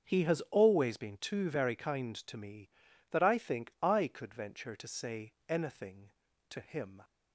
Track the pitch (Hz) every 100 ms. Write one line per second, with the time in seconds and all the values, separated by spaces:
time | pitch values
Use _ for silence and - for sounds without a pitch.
0 | - 185 165 151 - 202 220 190 127 110
1 | 107 101 - 202 185 143 127 113 156 139
2 | 123 107 - 117 104 107 98 _ _ _
3 | _ 160 185 233 - 123 117 _ 170 214
4 | 160 - 113 120 104 - 123 107 - -
5 | 123 113 107 _ - 165 156 - 98 98
6 | 101 _ _ _ _ - - 156 98 95
7 | - _ _